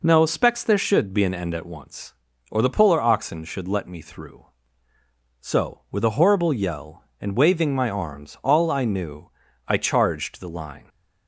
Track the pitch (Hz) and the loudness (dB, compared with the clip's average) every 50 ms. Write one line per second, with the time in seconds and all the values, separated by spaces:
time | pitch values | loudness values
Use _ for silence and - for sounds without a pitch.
0 | - 165 165 160 160 - - - - 240 233 - - - 208 196 - - 202 165 | 4 4 6 6 4 2 2 2 0 0 0 0 0 0 0 0 2 2 2 2
1 | 110 95 95 101 101 92 92 87 87 87 85 82 82 82 85 76 69 _ - - | 0 0 0 0 2 2 0 -2 -4 -4 -4 -6 -6 -8 -12 -12 -14 _ -18 -18
2 | - - _ _ _ _ _ _ _ _ - 110 117 127 - - 214 202 170 151 | -18 -18 _ _ _ _ _ _ _ _ -2 0 0 0 4 4 6 6 6 4
3 | 117 120 113 101 - - - 80 80 - - 98 87 92 101 101 - - 90 82 | 4 2 2 2 0 -8 -10 -10 -10 -8 -8 -6 -4 -2 -2 -2 -2 -4 -12 -12
4 | 76 - - - 78 69 - - - _ _ _ _ _ _ _ _ _ _ _ | -12 -14 -14 -14 -14 -14 -14 -20 -20 _ _ _ _ _ _ _ _ _ _ _
5 | _ _ _ _ _ _ _ _ _ - - 127 87 - - _ _ _ - 104 | _ _ _ _ _ _ _ _ _ 0 0 0 0 0 -6 _ _ _ -4 0
6 | 110 113 107 120 170 202 208 185 170 165 143 110 98 90 78 73 71 78 90 - | 0 0 4 4 4 4 4 2 2 0 0 0 -2 -2 -4 -6 -8 -14 -16 -20
7 | _ _ _ _ 110 104 98 113 143 175 185 156 165 147 139 135 127 113 98 101 | _ _ _ _ -6 -2 2 4 4 4 4 2 0 0 0 0 0 0 -2 -2
8 | 87 78 71 71 73 - - - - 131 143 165 170 165 143 139 131 113 101 95 | -4 -4 -6 -10 -14 -18 -20 -6 0 2 2 2 2 0 0 -2 0 0 0 -2
9 | 87 78 71 76 85 _ _ _ _ _ _ _ _ - 107 101 - - - 123 | -4 -6 -8 -12 -16 _ _ _ _ _ _ _ _ -2 -2 -2 0 0 2 2
10 | 113 92 80 76 - - - - 95 87 82 85 78 73 69 62 - _ _ _ | 2 2 0 -4 -8 -12 -12 -12 -12 -8 -8 -8 -8 -10 -12 -16 -20 _ _ _
11 | _ _ _ _ _ | _ _ _ _ _